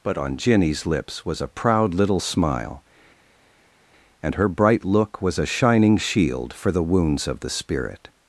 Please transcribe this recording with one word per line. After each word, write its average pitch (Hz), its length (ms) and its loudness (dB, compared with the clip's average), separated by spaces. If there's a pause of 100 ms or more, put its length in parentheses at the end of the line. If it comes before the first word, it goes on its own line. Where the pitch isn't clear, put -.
But 95 140 -2
on 69 200 -4
Jinny's 90 480 2
lips - 400 -4
was 80 160 -4
a 69 60 -4
proud 110 460 0
little 95 260 2
smile, 69 640 -2 (1400)
and 78 120 -4
her 101 120 2
bright 104 380 2
look 104 360 0
was 92 160 -2
a 78 80 0
shining 110 520 4
shield 64 560 -2
for - 180 -2
the 85 120 0
wounds 82 440 0
of 65 140 -6
the - 80 -8
spirit. - 600 -8 (180)